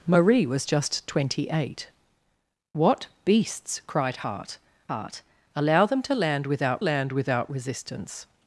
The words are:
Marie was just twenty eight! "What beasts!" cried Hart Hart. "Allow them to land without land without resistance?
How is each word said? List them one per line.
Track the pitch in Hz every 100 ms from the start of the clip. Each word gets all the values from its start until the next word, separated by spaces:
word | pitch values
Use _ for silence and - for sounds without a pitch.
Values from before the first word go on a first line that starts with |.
| -
Marie | 175 175 254 139
was | 135
just | - 147 - -
twenty | - 156 135 - 143
eight! | 160 131 156 - _ _ _ _ _ _ _ _
"What | 151 170 269 - _
beasts!" | - 220 - - - -
cried | - 160 131 -
Hart | 127 101 - - _ _ -
Hart. | 120 - - _ _ _
"Allow | 147 151 160 208
them | 269
to | 254
land | 269 160 143
without | 139 143 135 127
land | 180 143 135
without | 135 135 123 -
resistance? | 135 123 120 - 127 143 - - _